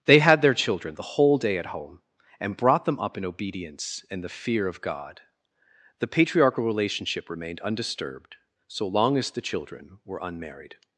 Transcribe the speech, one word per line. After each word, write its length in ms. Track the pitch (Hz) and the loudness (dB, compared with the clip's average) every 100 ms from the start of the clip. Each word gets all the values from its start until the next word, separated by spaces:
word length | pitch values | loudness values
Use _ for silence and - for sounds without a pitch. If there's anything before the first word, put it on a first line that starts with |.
They 140 | - 151 | 8 8
had 220 | 160 156 | 10 8
their 120 | 143 | 6
children 420 | 123 - 92 80 | 4 -2 -2 -6
the 60 | 78 | -10
whole 360 | - - 143 143 | -6 2 4 4
day 200 | 117 92 | 2 -2
at 100 | 82 | -4
home, 340 | 85 73 78 _ _ _ _ | -10 -12 -18 _ _ _ _
and 180 | 104 98 | -8 2
brought 280 | 123 156 | 4 4
them 140 | - 147 | 2 -2
up 180 | 98 - | -4 -4
in 80 | |
obedience 800 | 92 87 98 95 82 71 - - _ | -8 -6 -8 -6 -10 -10 -12 -12 _
and 140 | 92 | -10
the 60 | 87 | -10
fear 380 | - - 113 95 | -8 -2 0 -2
of 140 | 87 | -4
God; 400 | 92 73 73 - _ _ _ _ _ _ _ _ | -8 -8 -10 -18 _ _ _ _ _ _ _ _
the 80 | 120 | -4
patriarchal 580 | 160 165 175 135 131 | 0 2 4 4 2
relationship 640 | 113 107 104 - 90 87 - | -2 0 -2 -4 -6 -8 -8
remained 300 | 82 82 85 | -10 -10 -8
undisturbed 720 | 107 110 117 - 73 67 _ - _ _ _ | -6 -4 -6 -8 -8 -10 _ -20 _ _ _
so 200 | - 101 | -8 -2
long 300 | 104 120 139 | 2 2 2
as 140 | 120 | -2
the 100 | - | -8
children 580 | - 95 73 - 71 95 | -6 -6 -8 -16 -20 -20
were 140 | - 95 | -12 -10
unmarried. 560 | 90 85 80 71 73 - _ | -8 -10 -12 -14 -18 -20 _